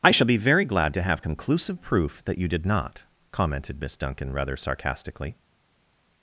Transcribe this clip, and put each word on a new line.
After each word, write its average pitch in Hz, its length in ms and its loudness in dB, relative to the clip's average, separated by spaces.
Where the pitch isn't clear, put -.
"I 107 60 8
shall - 180 6
be 120 100 4
very 143 280 4
glad 87 300 2
to 92 80 0
have 90 180 0
conclusive 160 640 -2
proof 85 420 0
that - 160 -4
you 90 80 0
did 85 180 0
not," 92 400 -2
commented 71 480 -2
Miss 67 160 -8
Duncan 67 340 -6
rather 67 240 -4
sarcastically. - 800 -8